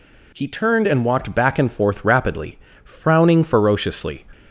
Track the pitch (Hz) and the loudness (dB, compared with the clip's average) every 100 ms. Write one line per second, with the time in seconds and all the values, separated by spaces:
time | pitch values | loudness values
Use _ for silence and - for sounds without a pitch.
0 | _ - _ - 139 - 220 226 202 139 | _ -20 _ -12 -10 -4 0 0 2 0
1 | 117 127 - 104 127 - 127 - 104 101 | 0 -2 -2 0 0 0 -2 0 -2 0
2 | 101 127 104 76 82 - - - - - | 2 2 0 -6 -12 -16 -20 -20 -20 -6
3 | 160 160 170 165 160 113 104 104 - - | 0 4 4 4 2 2 2 0 -2 -4
4 | 82 69 - - - | -6 -10 -18 -20 -20